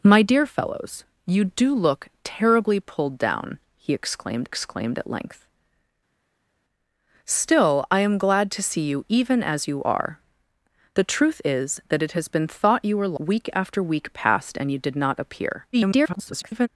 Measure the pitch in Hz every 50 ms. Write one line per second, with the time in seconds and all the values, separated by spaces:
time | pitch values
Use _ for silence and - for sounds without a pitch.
0 | - 202 202 214 220 196 254 277 196 - - - - - - - - - - -
1 | - _ _ _ _ - 180 202 208 185 _ - 240 269 285 240 175 156 139 _
2 | - - _ _ _ - - - 208 226 226 233 202 214 208 196 - - - -
3 | 147 139 135 - 120 104 69 50 - - - - _ _ _ _ _ - 143 -
4 | - - - - - 92 - - - - - - - - - 90 107 117 120 -
5 | - - - - - - - - _ _ _ _ _ _ _ _ _ _ _ _
6 | _ _ _ _ _ _ _ _ _ _ _ _ _ _ _ _ _ _ _ _
7 | _ _ _ _ _ - - - - - 320 311 214 156 143 143 - _ 185 196
8 | 202 208 208 196 190 196 196 196 208 196 - - 196 - - 170 151 147 139 139
9 | - - 214 247 254 247 262 240 - 160 151 147 - - 143 139 - - - -
10 | - - 156 _ _ _ _ _ _ _ _ _ _ _ _ _ _ _ _ -
11 | 190 - - - 294 311 311 - - 151 135 127 135 135 - - _ _ 156 147
12 | 156 151 - 170 160 - - 160 156 156 - - - 208 233 247 - 208 208 202
13 | 202 190 160 - 156 160 208 226 _ - - - 190 - - 196 185 165 156 151
14 | - - _ - - 113 107 - - - - - 139 139 139 135 - 143 127 143
15 | 143 135 - - 123 _ - - - - - - - _ - 240 214 196 190 262
16 | 302 311 180 196 - - 147 - - - 220 - 240 240 _